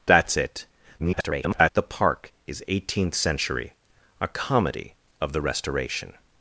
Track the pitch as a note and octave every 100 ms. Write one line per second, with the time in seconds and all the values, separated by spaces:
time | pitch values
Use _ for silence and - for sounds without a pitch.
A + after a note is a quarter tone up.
0 | - F2 - - C2+ - - _ - -
1 | E2 F#2 - D2 F2 - D#2+ - - -
2 | F#2 C2+ - _ - C#2+ - G2 - G2+
3 | F2+ - E2+ D2+ - B1+ - _ _ _
4 | _ _ - - - C3 E2 - - _
5 | _ _ D2 D2 D2 - - C#2 B1 -
6 | G1+ - _ _